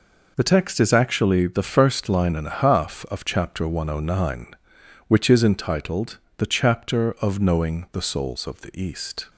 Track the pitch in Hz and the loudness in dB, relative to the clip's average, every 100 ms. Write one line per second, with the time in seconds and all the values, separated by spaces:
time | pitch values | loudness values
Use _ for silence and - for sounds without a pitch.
0 | _ _ _ - 123 185 185 - 113 117 | _ _ _ -4 4 2 2 0 4 4
1 | 123 - 104 92 90 101 - - 135 - | 2 2 2 4 2 -2 0 2 4 2
2 | - 92 87 80 78 - 135 110 78 - | -2 0 0 -2 -6 -2 2 2 0 -10
3 | - 101 - - 85 - 80 82 78 76 | -10 -8 -4 -4 -4 -4 -4 -2 -4 -4
4 | 78 92 82 62 58 - _ _ - - | -2 -2 -2 -4 -14 -20 _ _ -20 -20
5 | _ 107 - 123 113 95 - 78 - 87 | _ 2 6 4 6 2 -2 -4 -4 -6
6 | 113 - _ - 107 - 123 117 - 120 | -6 -12 _ -6 -4 2 2 0 -2 -2
7 | 113 - 104 98 98 85 82 82 85 92 | -2 -2 -2 2 2 2 0 -4 -8 -8
8 | - 71 67 62 69 - - 82 92 69 | -6 -4 -6 -6 -10 -12 -14 -8 -8 -8
9 | - - - | -12 -12 -14